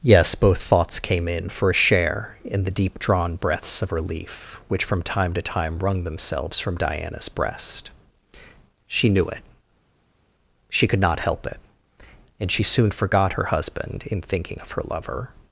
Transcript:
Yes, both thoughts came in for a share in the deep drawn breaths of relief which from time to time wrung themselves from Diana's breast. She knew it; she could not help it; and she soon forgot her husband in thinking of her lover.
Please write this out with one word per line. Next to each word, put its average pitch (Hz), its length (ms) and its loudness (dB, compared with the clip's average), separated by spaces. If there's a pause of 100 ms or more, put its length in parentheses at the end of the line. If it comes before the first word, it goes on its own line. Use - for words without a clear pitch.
Yes, 92 300 8
both 95 260 4
thoughts - 400 2
came 85 280 -2
in 87 220 -4
for 98 200 0
a 90 60 2
share 95 680 2
in 98 200 -2
the 95 80 -2
deep 95 260 -2
drawn 87 380 0
breaths - 480 0
of 98 80 -6
relief 82 760 -8
which 95 160 -2
from 90 200 -2
time 90 320 0
to 87 80 -2
time 82 340 -4
wrung 92 260 -2
themselves 80 560 -2
from 90 160 -4
Diana's 78 540 -2
breast. - 640 -4 (960)
She - 220 2
knew 95 160 4
it; - 160 -10 (1300)
she - 180 2
could 101 120 2
not 85 200 2
help - 260 -4
it; - 120 -8 (840)
and 98 100 -4
she - 120 2
soon 107 300 6
forgot 95 420 2
her - 120 -2
husband - 600 -2
in 92 140 -4
thinking - 420 -6
of - 100 -16
her - 120 -4
lover. - 460 -8 (220)